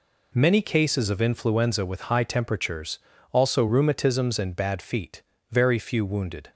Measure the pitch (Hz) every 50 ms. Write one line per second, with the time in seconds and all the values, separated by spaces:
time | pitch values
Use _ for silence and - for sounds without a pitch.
0 | _ _ _ _ _ _ - 120 135 165 196 214 202 - - 156 156 143 - 139
1 | 113 98 104 92 113 117 120 - - 113 107 113 117 120 110 - 98 90 92 -
2 | - - 120 120 123 - - 127 117 - 113 95 - - 85 78 78 - - -
3 | _ _ _ _ _ _ - 123 131 131 - 139 117 107 113 135 147 151 139 -
4 | - 135 120 131 127 123 113 - 98 92 87 - 95 98 98 87 - - - 113
5 | 85 - - - _ _ _ _ _ _ 113 123 123 127 123 110 - - - 113
6 | 104 92 101 101 95 85 78 73 71 - _